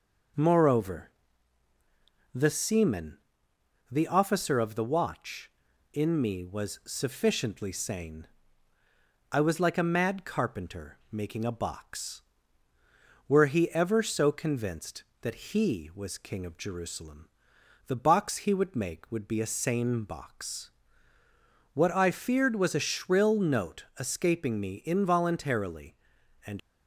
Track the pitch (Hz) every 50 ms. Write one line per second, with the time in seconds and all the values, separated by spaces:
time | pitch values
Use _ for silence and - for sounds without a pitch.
0 | _ _ _ _ _ _ _ 143 151 165 175 170 160 143 127 117 101 95 87 76
1 | - _ _ _ _ _ _ _ _ _ _ _ _ _ _ _ _ _ _ _
2 | _ _ _ _ _ _ - 127 143 151 147 - - - 214 220 220 156 104 87
3 | 80 76 - _ _ _ _ _ _ _ _ _ _ _ _ _ _ _ 120 147
4 | 160 - 160 185 196 - 208 - - - 143 120 113 107 107 113 110 117 147 165
5 | 165 - - - - - - - - - _ _ _ _ _ _ _ _ - 147
6 | 151 165 170 156 123 107 95 90 90 90 95 104 104 98 - - _ - - -
7 | - 123 - - - 220 208 - - 113 95 - 107 95 92 - - - 107 90
8 | 85 80 78 80 78 - _ _ _ _ _ _ _ _ _ _ _ _ _ _
9 | _ _ _ _ _ _ - 143 151 165 165 - 180 170 165 185 170 170 170 175
10 | 180 185 196 190 - - - - 127 113 - - 90 87 - 87 76 73 - _
11 | _ _ - 107 104 101 - 113 113 117 117 - 110 87 - - - _ - -
12 | - - - - _ _ _ _ _ _ _ _ _ _ _ _ _ _ _ _
13 | _ _ - _ _ - 135 151 151 139 131 170 165 - - 165 175 175 214 226
14 | 220 - - - 151 147 143 - - 160 147 123 110 95 85 78 - - - -
15 | - _ _ _ - 120 113 - - - - 208 220 190 117 85 76 78 85 98
16 | 101 92 - - - - 117 95 90 87 82 - - 104 90 87 85 - - -
17 | 85 78 73 76 82 _ _ _ _ _ _ _ _ _ - _ _ - 135 123
18 | - 151 170 202 - - - - - 208 196 185 190 185 - 120 101 87 82 -
19 | - _ 113 110 104 - 110 110 110 110 - - - 135 120 120 120 120 123 117
20 | 107 - 85 71 - - _ _ - - - - - - _ _ _ _ _ _
21 | _ _ _ _ _ _ _ _ _ _ _ _ _ _ _ 131 165 180 175 190
22 | 190 185 - - - - 247 262 269 262 226 208 185 165 - 147 - - - -
23 | - - 185 190 208 214 220 214 196 160 135 113 90 80 - - - _ _ -
24 | 127 - - - - 175 170 165 - 127 110 104 101 95 95 - _ 160 170 196
25 | 202 175 180 175 170 170 170 165 - 143 123 107 101 90 80 78 71 73 _ _
26 | _ _ _ _ _ _ _ _ _ - 104 95 _ _ _ _ _